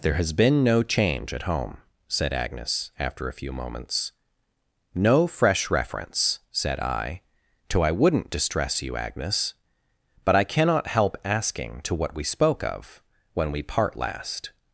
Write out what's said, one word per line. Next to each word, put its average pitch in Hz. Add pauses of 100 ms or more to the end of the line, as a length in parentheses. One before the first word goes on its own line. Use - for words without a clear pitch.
'There 80
has 80
been 131
no 117
change 76
at 65
home,' 69 (300)
said 69
Agnes, 60
after 65
a 64
few 67
moments. 60 (840)
'No 120
fresh -
reference,' - (120)
said -
I, 62 (460)
'to 90
I 78
wouldn't 123
distress -
you, 64
Agnes, 62 (680)
but 95
I 101
cannot 160
help 107
asking 71
to -
what 78
we 76
spoke -
of, 50 (320)
when 78
we 73
part -
last? - (220)